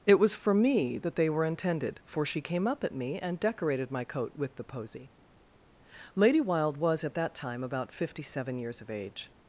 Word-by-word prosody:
It 200 -1 +11
was 210 +1 +6
for 205 - +2
me 215 - +4
that 170 - -4
they 160 -1 +4
were 155 +1 +2
intended, 165 0 -2
for 155 -1 -2
she 155 +3 -2
came 175 +8 -1
up 275 +4 -2
at - - -1
me 130 +2 -4
and 180 -1 -4
decorated 155 - 0
my 130 -2 -3
coat 120 -1 -5
with 140 -2 -4
the - - -9
posy." 115 -5 -11 1.0
Lady 230 +11 +7
Wilde 155 - +1
was 160 0 +2
at 150 +3 -4
that 165 0 -1
time 125 -2 -5
about 130 0 -4
fifty 165 -1 -5
seven 135 -3 -5
years 120 0 -7
of 110 - -17
age. 100 -2 -8
155 Hz, 210 wpm, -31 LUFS, 130-175 Hz, 1.0 s, It